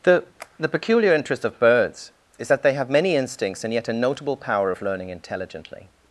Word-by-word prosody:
The 180 0 +6 0.4
the 155 - 0
peculiar 205 +7 +3
interest 135 -4 -1
of - - -5
birds 120 +1 +3 0.3
is - - -9
that - - +3
they - - +5
have 135 -1 -4
many 150 +2 +3
instincts 115 -5 -4
and 115 - -4
yet 115 0 -3
a - - -1
notable 135 +3 -2
power 100 -2 -1
of 90 - -5
learning 95 -2 -5
intelligently. 90 -3 -12
130 Hz, 195 wpm, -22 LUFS, 110-150 Hz, 0.4 s, The